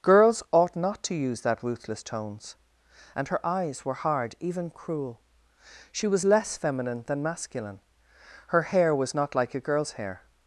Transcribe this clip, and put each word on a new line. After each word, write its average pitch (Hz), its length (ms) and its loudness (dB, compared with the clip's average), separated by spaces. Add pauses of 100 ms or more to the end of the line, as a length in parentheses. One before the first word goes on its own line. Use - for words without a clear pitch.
Girls 214 400 8 (100)
ought 170 240 4
not 185 280 -4
to 190 120 -4
use 131 260 -2
that 117 200 0
ruthless 117 400 -6
tones. 107 540 -10 (600)
And 139 120 -4
her - 180 -4
eyes 170 380 -4
were 131 120 -4
hard, 135 440 -2
even 175 320 -6
cruel. 139 500 -8 (720)
She - 160 -4
was 190 180 2
less 208 320 4
feminine 123 520 -4
than 143 160 -4
masculine. 113 560 -8 (680)
Her 170 160 2
hair 165 300 4
was 135 200 -2
not 143 200 -2
like 123 200 0
a 139 60 -4
girl's 147 320 -2
hair. 95 300 -10 (240)